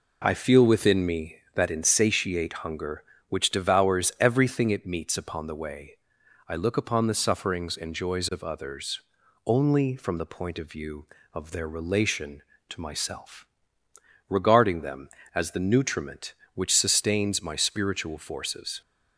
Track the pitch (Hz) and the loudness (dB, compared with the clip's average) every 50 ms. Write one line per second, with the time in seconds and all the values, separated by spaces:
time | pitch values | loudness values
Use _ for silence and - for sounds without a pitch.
0 | _ _ _ _ - - 101 - - - 127 127 123 113 113 104 - 104 98 95 | _ _ _ _ 0 0 0 0 4 8 8 8 10 8 6 6 6 4 4 4
1 | 90 87 85 82 78 80 - - _ _ _ - 90 87 85 78 80 - - - | 2 0 -2 -4 -6 -8 -14 -20 _ _ _ -2 0 0 -2 -2 0 2 4 4
2 | 110 110 104 - - 95 90 85 82 82 - - - 85 80 78 80 73 76 - | 4 2 2 0 -2 -2 -2 -2 -4 -4 -6 -8 -8 -8 -8 -6 -6 -8 -8 -10
3 | _ _ - _ _ _ 98 95 - - - 101 90 95 95 95 98 95 92 90 | _ _ -20 _ _ _ -2 -2 -2 0 -2 0 2 4 6 6 6 4 2 2
4 | 87 - - - - 123 117 131 131 123 - - 120 110 101 98 _ 92 87 82 | 0 -2 0 2 2 4 4 4 2 2 2 0 0 0 0 -2 _ -6 -6 -6
5 | 78 - - - - - - 80 78 78 78 76 80 73 71 73 73 76 - _ | -4 -4 -6 -6 -6 -8 -8 -8 -8 -8 -8 -8 -8 -10 -10 -12 -16 -20 -20 _
6 | _ _ _ _ _ _ _ _ _ - 87 82 87 120 - 143 - - 120 113 | _ _ _ _ _ _ _ _ _ -8 -6 -2 -2 0 0 -2 -2 0 0 2
7 | 113 110 107 - - 113 95 - - 98 92 87 87 85 - - 82 82 80 - | 2 2 0 0 0 0 0 0 0 -4 -2 -2 -4 -8 -8 -8 -10 -10 -8 -6
8 | 92 90 90 90 90 - 92 85 90 82 78 - - 69 69 69 - - - - | -4 -4 -2 -4 -4 -4 -6 -6 -6 -8 -8 -8 -10 -12 -12 -10 -10 -10 -10 -10
9 | _ _ _ _ _ _ _ _ _ - 113 135 143 147 143 143 139 131 127 127 | _ _ _ _ _ _ _ _ _ 2 2 4 4 4 4 2 2 0 -4 -4
10 | - - 87 82 82 - - - 90 87 82 - 80 76 - 78 76 78 76 76 | -4 -4 -4 -4 -6 -8 -8 -8 -8 -6 -6 -8 -12 -12 -10 -10 -10 -10 -10 -12
11 | 73 _ - - _ _ _ 82 76 80 85 87 80 80 80 82 82 85 95 104 | -14 _ -20 -20 _ _ _ -12 -10 -8 -8 -8 -6 -6 -6 -8 -4 0 2 2
12 | 110 104 - - - 71 71 71 _ _ _ _ _ _ - - 85 76 76 - | 2 2 0 -4 -8 -10 -12 -18 _ _ _ _ _ _ -12 -10 -10 -8 -6 -6
13 | - - - - - - - - - _ _ _ _ _ _ _ _ _ _ - | -6 -6 -6 -12 -14 -20 -20 -20 -20 _ _ _ _ _ _ _ _ _ _ -20
14 | _ _ _ _ _ _ 95 98 90 107 110 120 117 101 87 82 73 69 67 67 | _ _ _ _ _ _ -2 2 6 6 8 8 6 4 0 -2 -6 -8 -10 -10
15 | 67 - - - - - _ 85 85 82 - 90 92 95 113 131 135 - - - | -14 -20 -20 -20 -20 -6 _ -4 -4 -2 -2 -2 2 4 4 4 2 0 -4 -6
16 | 73 71 - - - - - _ _ _ _ 95 92 - - - - 101 - - | -6 -8 -12 -14 -16 -16 -16 _ _ _ _ -6 -2 2 2 2 2 2 0 2
17 | - 107 104 104 101 101 98 - - 80 76 - - - _ 107 101 98 92 - | 2 2 0 2 0 0 -2 -4 -6 -6 -4 -2 -2 -2 _ -2 -4 -2 -2 -4
18 | - 80 78 78 - - 78 67 67 - - - - - - - _ _ _ _ | -6 -8 -10 -10 -10 -10 -10 -8 -8 -8 -8 -8 -10 -12 -12 -12 _ _ _ _
19 | _ _ _ | _ _ _